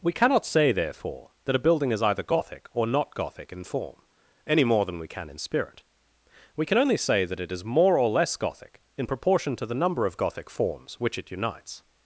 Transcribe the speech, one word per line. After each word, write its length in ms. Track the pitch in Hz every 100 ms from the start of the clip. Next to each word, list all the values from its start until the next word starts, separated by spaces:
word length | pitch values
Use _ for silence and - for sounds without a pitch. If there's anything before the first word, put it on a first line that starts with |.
We 80 | 175
cannot 340 | - 247 269
say, 260 | - 156 151
therefore, 600 | 95 80 - 82 67 - _
that 100 | -
a 40 | 131
building 320 | 160 160 139
is 100 | 107
either 220 | 107 98
Gothic 440 | - 160 - 71 -
or 140 | 120 113
not 260 | 135 -
Gothic 380 | - 76 - 82
in 120 | 90
form, 380 | 87 135 80 - _ _ _ _ -
any 160 | 156
more 220 | 120 110
than 120 | 92 87
we 100 | 80
can 220 | - 80
in 80 | 73
spirit. 460 | - 151 101 - _ _ _ _ _ - _
We 100 | -
can 140 | 156 208
only 180 | 285 214
say 280 | - 107
that 140 | 92 90
it 120 | 87
is 120 | 90
more 360 | 101 135 190 160
or 100 | 117
less 260 | 117 170
Gothic, 460 | - 95 - - _ _ -
in 80 |
proportion 500 | 127 135 185 190 147 120
to 80 |
the 100 | 110
number 320 | 120 175 151 101
of 100 | -
Gothic 320 | 92 - 85
forms 460 | - 98 71 65 -
which 200 | 120 -
it 100 | -
unites. 540 | 92 113 - - - _ _